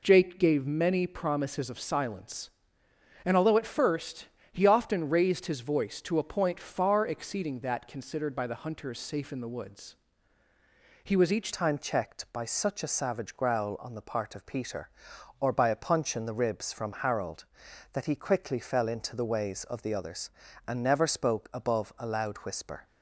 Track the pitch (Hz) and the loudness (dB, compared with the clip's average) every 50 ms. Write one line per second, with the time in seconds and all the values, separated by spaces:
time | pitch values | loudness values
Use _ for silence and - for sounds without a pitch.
0 | - - 190 190 180 180 - - 180 165 156 143 131 143 147 156 165 180 190 180 | 8 10 8 8 8 6 0 2 4 4 4 4 2 0 0 2 2 2 4 2
1 | 180 175 - - - 156 147 143 143 135 - - 131 117 120 - - - 165 143 | 0 -2 -4 -4 -2 0 0 0 -2 -2 -4 -6 -6 -6 -8 -10 -6 -2 -2 -2
2 | 139 120 104 92 98 - - - - - _ _ _ _ _ _ _ _ _ _ | -2 -2 -6 -8 -12 -14 -12 -14 -14 -14 _ _ _ _ _ _ _ _ _ _
3 | _ _ - - - 175 185 185 185 202 214 220 214 - - - 277 202 165 160 | _ _ -20 -6 0 4 4 6 6 8 6 6 4 2 0 4 4 4 4 2
4 | - - - - - - _ _ _ _ _ 170 190 202 208 240 233 - 214 180 | -4 -10 -14 -16 -18 -20 _ _ _ _ _ 4 6 8 6 6 4 0 -2 -2
5 | 160 135 156 170 180 185 180 - - - 151 127 117 139 147 143 113 101 - - | 0 2 4 4 4 4 2 0 -2 -4 -6 -4 -2 -2 0 0 0 -2 -6 -12
6 | - - 175 156 147 - - 208 196 180 175 - - - - - 180 196 208 214 | -6 -2 -2 -2 -2 -2 -2 0 0 0 0 -4 -12 -12 -4 0 2 2 4 2
7 | 214 - 160 - - - - 202 180 156 131 123 120 127 123 - - - - 139 | 2 0 -4 -6 -8 -6 -6 -4 -4 -4 -4 -4 -2 -4 -4 -4 -6 -10 -12 -12
8 | 120 - - 151 151 147 131 135 123 117 117 - - 160 156 - - 135 120 - | -10 -6 -6 -4 -4 -4 -2 -4 -4 -4 -6 -6 -6 -8 -8 -6 -8 -8 -8 -8
9 | - - 156 147 135 - 143 127 120 117 120 120 101 98 98 - - - - _ | -8 -6 -6 -6 -6 -6 -8 -8 -6 -6 -6 -8 -8 -10 -14 -18 -20 -20 -20 _
10 | _ _ _ _ _ _ _ _ _ _ _ _ _ _ _ _ _ - - - | _ _ _ _ _ _ _ _ _ _ _ _ _ _ _ _ _ -20 -20 -20
11 | _ - 196 185 180 156 202 226 - - - - 180 160 147 143 - - - 131 | _ 2 4 4 4 4 4 -2 -2 -6 -4 0 0 0 0 0 -4 -2 -2 -2
12 | 110 - - - - _ - 120 117 - - - - 208 - - - 143 - - | -2 -2 -12 -18 -18 _ -8 -8 -6 -4 -4 -2 -2 -2 -2 -4 -6 -4 -4 -2
13 | 143 127 117 110 107 - - - 131 123 117 110 104 104 101 - - 123 120 107 | -2 -4 -4 -4 -8 -10 -4 0 0 2 2 2 0 -2 -4 -6 -8 -10 -10 -12
14 | - - - 120 107 - - 101 _ - - 131 123 - - - - - _ - | -12 -4 -4 -4 -4 -4 -10 -14 _ -6 -6 -6 -6 -4 -8 -10 -10 -12 _ -20
15 | - - - - - - - _ 139 131 120 - 123 113 110 - - - 170 160 | -20 -20 -18 -18 -20 -20 -6 _ 0 2 4 4 4 4 4 0 2 2 2 2
16 | 143 - - 117 113 113 107 113 123 113 98 - - - - - 110 107 101 - | 2 -2 -4 -4 -4 -4 0 0 0 0 0 -4 -8 -10 -8 -6 -6 -6 -6 -2
17 | - 131 120 107 92 85 78 - - _ _ - - - - - - - - 135 | 0 0 0 0 -2 -6 -8 -12 -18 _ _ -20 -20 -20 -20 -20 -20 -8 -8 -4
18 | - - 147 - - - 196 185 - - 139 117 - - - 127 117 113 117 113 | -2 -2 -4 -4 2 0 0 0 2 -4 -6 -6 -4 0 0 0 0 0 -2 -4
19 | - - - 113 120 110 113 107 104 101 95 - - - 120 117 - 107 107 98 | -8 -8 -4 -4 -2 0 0 0 0 -2 -6 -8 -8 -8 -10 -6 -4 -4 -4 -4
20 | 85 82 87 - - - _ - - - - - - - 123 123 120 127 143 143 | -4 -8 -10 -10 -12 -12 _ -20 -20 -20 -20 -16 -8 -6 -6 -2 2 2 4 4
21 | 160 151 - - - 123 113 104 - - - 120 - 120 117 110 104 - - - | 4 0 0 0 2 2 2 0 -4 -8 -12 -4 0 0 0 0 0 -4 -10 -10
22 | 123 117 110 110 110 107 101 - - 101 - - - - 73 - - _ _ _ | -6 -4 -2 -2 -2 -4 -6 -8 -10 -8 -8 -8 -10 -12 -14 -14 -14 _ _ _